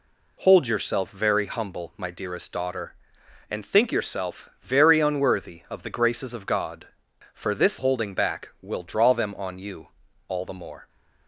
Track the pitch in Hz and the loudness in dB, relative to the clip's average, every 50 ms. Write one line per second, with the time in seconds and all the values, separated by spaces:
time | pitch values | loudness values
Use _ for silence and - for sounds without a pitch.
0 | _ _ _ _ _ _ _ _ - 185 190 185 135 117 113 95 - - 113 98 | _ _ _ _ _ _ _ _ 6 8 8 8 6 2 -2 -2 -2 -2 -2 -2
1 | 95 - - 95 107 107 104 104 104 95 - 117 110 98 85 90 87 85 _ - | -2 -4 -4 -2 0 2 2 2 0 -2 -4 -6 -6 -6 -6 -8 -8 -8 _ -8
2 | 95 90 87 - 95 92 90 87 - - - 90 90 90 90 92 87 - - - | -8 -8 -8 -8 -8 -8 -8 -8 -10 -8 -6 -4 -4 -4 -6 -8 -10 -10 -14 -20
3 | _ _ _ _ _ - - - - _ - 107 104 - - 202 240 - - 117 | _ _ _ _ _ -20 -20 -20 -10 _ -8 -8 -6 2 4 4 4 4 -2 -2
4 | - - - 101 92 90 - - - - _ _ _ - 131 139 151 160 160 156 | -2 -2 -6 -4 -4 -4 -6 -10 -20 -20 _ _ _ 0 4 6 6 6 6 4
5 | 156 147 147 143 139 131 113 98 - 92 85 87 _ _ 110 92 - 117 - - | 2 2 2 2 2 2 2 0 -2 -8 -16 -16 _ _ -12 -8 -8 -8 0 2
6 | 120 117 120 - 135 120 120 110 98 - 113 98 87 80 85 82 - - _ _ | 2 2 2 -2 -6 -6 -8 -8 -2 -2 -2 -2 -2 -4 -8 -14 -18 -20 _ _
7 | _ _ _ _ - - _ - - 107 104 101 151 202 - - 123 135 135 117 | _ _ _ _ -20 -20 _ -4 -2 -2 2 2 2 2 2 0 0 0 0 0
8 | 110 101 95 104 101 90 82 - - - _ _ - 98 107 92 87 - - 107 | -2 -4 0 0 0 0 -2 -6 -12 -18 _ _ -8 -6 -6 -6 -6 -4 2 4
9 | 113 123 123 113 110 101 101 - 98 92 90 92 95 104 95 82 78 - _ _ | 6 6 6 4 0 -2 -2 -6 -6 -6 -6 -8 -8 -8 -10 -10 -12 -18 _ _
10 | _ _ _ _ _ - 95 90 92 95 95 92 87 78 73 73 - _ _ _ | _ _ _ _ _ -4 -4 -4 -4 -4 -8 -8 -10 -10 -12 -14 -18 _ _ _
11 | _ _ _ _ _ | _ _ _ _ _